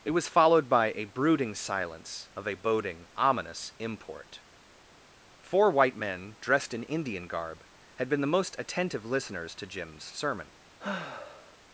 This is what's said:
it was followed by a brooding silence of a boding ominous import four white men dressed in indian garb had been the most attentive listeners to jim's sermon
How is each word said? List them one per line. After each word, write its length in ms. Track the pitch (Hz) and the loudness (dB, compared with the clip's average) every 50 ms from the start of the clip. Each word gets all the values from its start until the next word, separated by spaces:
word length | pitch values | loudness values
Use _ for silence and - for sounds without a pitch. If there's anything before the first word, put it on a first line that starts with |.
| _ | _
it 80 | - | 0
was 160 | 156 170 - | 0 0 -2
followed 400 | - - 170 160 160 165 160 143 | 4 4 6 8 8 8 6 6
by 260 | 120 127 120 113 110 - | 6 4 4 4 2 0
a 120 | 101 107 | -4 -8
brooding 480 | 101 - 127 139 160 160 147 131 110 101 | -8 -4 0 4 4 4 4 2 -4 -4
silence 760 | - - - 101 98 90 85 80 80 - - - - - - - | -8 -6 -4 -2 -2 -2 -4 -6 -12 -14 -14 -14 -14 -14 -12 -12
of 100 | 101 101 | -6 -6
a 80 | 104 98 | -6 -6
boding 540 | 98 - 95 113 110 101 95 82 82 87 - - | -2 0 2 2 2 0 -4 -8 -8 -16 -12 -2
ominous 560 | - 123 139 131 104 85 82 82 - - - - _ | 2 2 2 2 2 -2 -8 -12 -12 -14 -14 -12 _
import 640 | 113 113 110 98 - - 73 73 - - - - _ _ - - - _ - _ - _ - - - - - - - - - - | -8 -8 -8 -10 -12 -14 -14 -14 -16 -18 -20 -20 _ _ -20 -20 -20 _ -20 _ -20 _ -20 -20 -20 -20 -20 -20 -20 -20 -20 -20
four 300 | - - - 190 214 208 | -10 0 4 6 6 6
white 260 | 156 139 135 131 123 | 8 6 4 4 4
men 400 | 107 110 101 92 90 92 104 110 - | -2 -4 -4 -4 -6 -8 -12 -14 -10
dressed 320 | - 120 131 139 - - | 0 2 2 2 2 -2
in 100 | 123 117 117 | -6 -6 -4
indian 420 | - 147 165 156 127 101 90 87 | -4 -4 -4 -4 -4 -6 -6 -8
garb 380 | 82 - 85 85 80 80 - - - _ - - - - | -6 -6 -6 -6 -6 -10 -14 -18 -20 _ -20 -20 -20 -6
had 120 | - 131 127 | -6 -2 0
been 120 | 147 143 | 0 0
the 60 | 139 | 2
most 280 | 143 165 190 180 - - - | 2 2 0 0 -2 -8 -10
attentive 460 | 123 - - 180 185 180 143 117 101 | -10 -6 -4 -2 -2 -2 -4 -6 -4
listeners 500 | 113 127 135 - - 104 87 85 82 - | -2 -4 -2 -2 -4 -8 -8 -8 -8 -10
to 100 | - 104 | -12 -14
jim's 380 | 92 90 95 85 80 78 78 - | -10 -10 -10 -10 -10 -12 -16 -16
sermon 460 | - - - - 147 123 92 78 - - - - - - - - 202 196 180 160 139 - - - - - - - - - _ - _ | -14 -10 -6 -6 -4 -4 -6 -10 -14 -18 -20 -20 -20 -20 -12 -8 -8 -8 -8 -8 -10 -14 -14 -16 -16 -20 -20 -20 -20 -20 _ -20 _